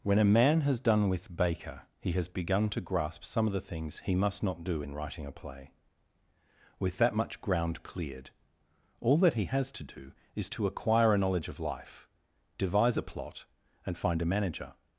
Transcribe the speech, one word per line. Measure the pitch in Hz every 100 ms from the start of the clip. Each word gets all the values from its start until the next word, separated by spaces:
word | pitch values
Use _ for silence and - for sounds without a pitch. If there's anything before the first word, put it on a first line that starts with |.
When | 101 101
a |
man | 101 110 131 160
has | 143 123
done | 117 107 101
with | 92 -
Baker | 85 90 82 - 71 - _
he | 95
has | 87 85
begun | - 85 95 107
to | 117
grasp | 90 90 76 -
some | - -
of | 110
the | 98 -
things | 82 80 -
he | -
must | 92 101 -
not | 98 90
do | 85 80
in | 71
writing | 71 76 -
a | 71
play. | - 69 67 67 _ _ _ _ _ _ _ _ _ _ _
With | 92 -
that | 117
much | 104 87 -
ground | - 87 85 80
cleared | - 92 76 65 - _ _ _ _ _ _ _
all | 120 156
that | 180
he | 117
has | 87 135 131
to | -
do | 71 - 67 - _
is | - 98
to | - 101
acquire | - 110 113 113
a | 101
knowledge | 95 90 78
of | 73
life, | 78 64 - - - _ _ _ _ -
devise | 95 98 120 107
a |
plot | 85 - 67 - - _ _ _
and | - 87
find | 90 85
a |
manager. | 82 98 98 - 69 - _